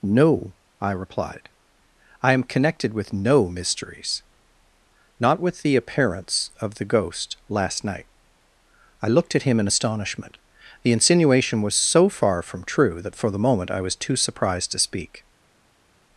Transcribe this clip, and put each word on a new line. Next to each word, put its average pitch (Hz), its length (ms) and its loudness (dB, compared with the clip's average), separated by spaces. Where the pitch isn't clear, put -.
"No," 110 520 2
I 101 140 -2
replied. 92 560 -8
"I 127 100 4
am 131 100 2
connected 135 480 0
with 107 220 -6
no 107 340 4
mysteries." - 760 -8
"Not 131 200 4
with 175 220 -4
the 143 140 2
appearance - 760 -2
of 104 160 -6
the 104 100 -6
ghost 101 520 -2
last 98 360 -4
night?" 98 240 -8
I 107 80 -2
looked 156 260 2
at 143 80 2
him 117 160 2
in 101 80 -2
astonishment. 107 720 -4
The 123 80 2
insinuation 131 720 4
was 104 100 -2
so 180 360 4
far 92 340 0
from 92 200 -12
true 90 380 0
that 101 140 -10
for 107 160 -2
the 98 80 -4
moment 101 320 2
I 98 100 -2
was 92 140 -4
too - 200 -4
surprised - 580 -2
to 98 60 -6
speak. - 460 -6